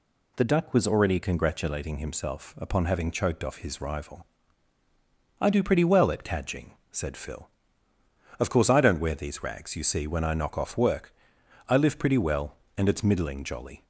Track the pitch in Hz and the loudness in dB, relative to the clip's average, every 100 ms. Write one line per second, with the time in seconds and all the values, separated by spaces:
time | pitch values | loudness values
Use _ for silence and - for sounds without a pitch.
0 | _ _ _ - 120 151 - 127 101 104 | _ _ _ -2 2 2 2 0 4 4
1 | 101 90 95 87 80 - 80 73 73 73 | 4 2 0 2 0 0 -4 -4 -6 -6
2 | 76 - 73 67 - - - 95 85 90 | -6 -6 -6 -8 -12 -14 -4 0 0 0
3 | 85 - 92 80 69 - 73 - 71 76 | -2 -2 -4 -2 -8 -8 -12 -8 -6 -8
4 | - 82 - _ _ _ _ _ _ _ | -10 -18 -20 _ _ _ _ _ _ _
5 | _ _ _ _ 208 202 190 185 170 190 | _ _ _ _ 2 2 4 4 6 6
6 | 107 71 - 80 67 - 60 _ _ - | 4 0 -4 -6 -6 -12 -14 _ _ -8
7 | 73 64 - 57 - _ _ _ _ _ | -8 -8 -12 -14 -16 _ _ _ _ _
8 | _ _ _ - 120 127 107 135 131 82 | _ _ _ -4 2 4 6 6 4 4
9 | 80 73 73 - 65 53 - 85 76 82 | -2 -4 -8 -8 -10 -10 -12 -8 -6 -4
10 | 76 80 80 80 73 - - - 117 71 | -4 -2 -2 -2 -2 -4 -6 0 0 0
11 | - _ _ _ _ _ - 131 151 - | -10 _ _ _ _ _ 0 2 2 0
12 | 143 135 80 73 73 _ _ - 98 - | 0 2 2 -2 -4 _ _ 0 0 2
13 | 104 92 78 69 65 62 65 - | 2 2 0 -4 -8 -10 -12 -18